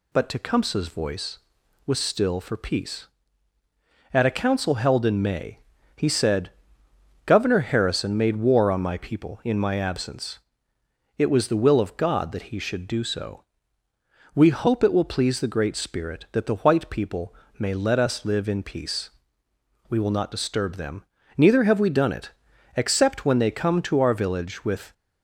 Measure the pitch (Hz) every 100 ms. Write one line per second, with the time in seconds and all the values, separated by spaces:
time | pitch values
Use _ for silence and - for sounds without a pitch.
0 | _ 127 127 123 - 240 - 104 85 -
1 | 76 92 - - _ _ _ _ - 131
2 | - - 95 90 - 110 - 123 92 -
3 | - _ _ _ _ _ _ _ _ _
4 | _ 135 127 - 254 262 - 127 135 131
5 | 113 101 101 87 - - _ _ _ -
6 | 151 - 107 98 90 _ _ _ _ _
7 | _ _ - 190 247 233 127 120 92 87
8 | 101 104 113 110 117 123 104 95 90 87
9 | - 107 85 101 120 104 101 98 95 90
10 | - - - - _ _ _ _ _ _
11 | _ - 147 135 - 110 127 143 101 -
12 | 160 127 85 92 - 101 - 95 92 113
13 | 113 - 53 50 _ _ _ _ _ _
14 | _ _ _ - 160 139 233 247 214 180
15 | 160 - 127 127 120 110 107 - - 92
16 | 82 82 - 113 - 104 151 165 - -
17 | 101 87 85 - _ _ 101 95 104 123
18 | 120 - 107 104 101 101 - 85 76 -
19 | - _ _ _ _ _ _ _ _ 117
20 | 104 104 101 107 - 110 98 92 73 92
21 | _ _ _ - 160 254 214 202 202 135
22 | 135 69 - _ _ _ _ - - -
23 | 269 - 143 123 113 - 170 175 - 143
24 | 127 110 95 90 90 - 110 95 - _
25 | _ _